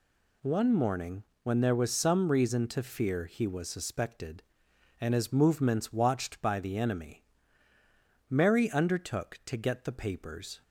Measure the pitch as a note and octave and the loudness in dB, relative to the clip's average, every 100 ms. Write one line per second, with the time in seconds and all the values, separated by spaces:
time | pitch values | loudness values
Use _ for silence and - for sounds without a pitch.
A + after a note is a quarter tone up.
0 | _ _ _ _ C3+ E3 B3 G#3+ A2+ F#2 | _ _ _ _ -2 2 4 4 4 0
1 | E2+ F#2+ - _ B2 A#2+ B2+ A#2+ A#2+ - | -4 -8 -12 _ 0 2 4 2 2 2
2 | D#3+ F#3 F3+ C#3 A#2+ A#2+ A#2 - B2 - | 2 2 4 4 2 2 -2 -4 -6 -2
3 | G#2+ F2+ E2+ - G#2+ F2+ E2+ G2 - - | -2 -2 -6 -4 -4 -2 -8 -8 -8 -6
4 | A#2 _ D#2+ E2 _ _ _ _ _ _ | -6 _ -12 -12 _ _ _ _ _ _
5 | A#2+ A#2+ A2+ C3 D#3 D#3 C3 A2+ - A2 | 0 0 0 4 4 4 0 0 -4 2
6 | A#2+ C3 - - A2+ G2+ F#2+ G2+ A#2+ F2+ | 2 2 -8 -4 -4 -2 -4 -2 -2 -2
7 | D#2 - _ _ _ _ _ _ _ _ | -8 -20 _ _ _ _ _ _ _ _
8 | _ _ _ C3 F#3 A3+ A3+ C#3+ E3+ F3+ | _ _ _ 2 4 4 2 2 0 0
9 | - G2+ - - - A#2+ B2+ B2+ - B2+ | -2 -6 -6 -16 -10 -4 -4 -4 -8 -6
10 | G#2+ F2 E2 D#2+ G2 - _ | -6 -6 -10 -14 -14 -16 _